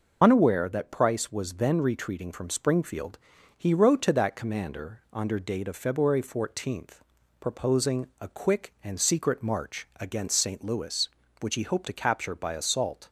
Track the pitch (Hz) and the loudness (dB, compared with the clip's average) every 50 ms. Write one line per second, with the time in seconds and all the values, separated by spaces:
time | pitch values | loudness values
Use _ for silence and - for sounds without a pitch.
0 | _ _ _ _ 170 220 262 240 170 123 98 87 87 92 101 104 - _ - - | _ _ _ _ 8 8 10 8 8 6 6 4 0 0 -2 -6 -6 _ 2 2
1 | 127 113 117 110 - - 104 104 95 87 90 90 120 131 160 170 143 131 113 - | 4 4 4 0 -6 -4 -4 -4 -4 -4 -2 0 0 2 2 2 2 0 -2 -2
2 | - - 98 87 92 87 - - 87 87 - - - 147 156 175 160 - - 76 | -6 -6 -6 -6 -8 -10 -8 -10 -8 -8 -8 0 2 2 2 2 0 -2 -6 -6
3 | 71 - - _ _ _ _ - - _ _ _ - 175 165 170 208 247 285 262 | -6 -8 -10 _ _ _ _ -20 -20 _ _ _ 0 2 4 6 6 6 6 4
4 | - - 151 127 107 98 - - 120 110 107 107 95 78 69 76 76 90 110 - | 2 2 2 4 2 0 -2 -4 -6 -4 -4 -4 -4 -6 -8 -10 -10 -12 -14 -18
5 | _ _ - 110 107 107 110 101 92 - 98 95 98 101 92 - - 127 127 151 | _ _ -6 -6 -2 -2 -2 -4 -2 -4 -4 -4 -4 -6 -8 -4 -4 -4 0 2
6 | 147 143 139 135 123 - - 123 110 - _ - - 135 123 85 - - - - | 2 2 2 0 -2 -4 -4 -4 -4 -4 _ -8 -6 -6 -6 -6 -8 -14 -20 -20
7 | _ _ _ _ _ _ _ _ - 123 113 - - 127 131 131 123 143 131 127 | _ _ _ _ _ _ _ _ -6 -6 -6 -2 0 2 2 2 2 0 -2 -2
8 | 127 - _ _ - - _ - - 190 196 208 - - _ _ - 101 98 87 | -4 -8 _ _ -16 -16 _ -2 0 0 0 0 -4 -16 _ _ -10 -10 -4 -2
9 | - - 175 160 - 147 127 - 113 113 110 87 71 - - - - _ _ - | 0 0 0 2 0 -2 -2 0 -2 -2 -2 -2 -4 -6 -12 -14 -14 _ _ -12
10 | 107 92 - 107 98 - - - - 98 95 - - 104 120 107 80 85 - - | -10 -6 -4 -4 -2 0 0 0 0 -2 -4 -6 -6 -4 -4 -4 -4 -6 -2 -4
11 | - - _ _ _ _ _ _ - 107 - 110 104 - 180 180 - - 104 - | -4 -4 _ _ _ _ _ _ -4 -4 -2 -2 -2 -2 -2 -2 -2 -6 -10 -2
12 | - 123 113 - - 101 87 - - 82 82 78 - - - 131 123 92 - _ | 0 0 0 0 -4 -8 -8 -6 -6 -6 -6 -4 -4 -2 0 0 -2 -4 -4 _
13 | - _ | -16 _